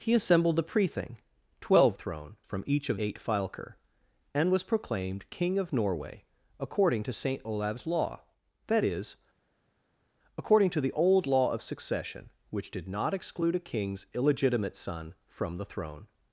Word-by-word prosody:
He 230 +1 +3
assembled 170 -6 +5
the 165 - +3
Prething 165 - -1 0.4
(twelve - - +6
throne 75 +5 -9
from 95 -1 -7
each 145 0 0
of - - 0
eight 105 -1 -3
fylker), 100 -4 -3 0.6
and 160 +6 +3
was 185 0 +2
proclaimed 95 - -3
king 180 +2 -1
of 190 -4 -1
Norway 100 - -2 0.3
according 170 - +2
to 125 - -5
Saint 135 +4 -2
Olav's 105 +5 -3
law; 170 0 -1 0.4
that - - +3
is, - - -2 1.2
according 215 -3 +5
to 155 -5 0
the 135 - 0
old 185 +4 +4
law 130 -1 +3
of - - -4
succession - - -5 0.2
which - - -6
did 95 - -8
not 105 - -1
exclude 170 -2 -1
a 175 -1 -5
king's 100 -3 -4
illegitimate 125 -6 +2
son 80 -1 -6
from 85 - -5
the 100 - -5
throne. 75 -6 -9
135 Hz, 155 wpm, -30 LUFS, -, 1.2 s, twelve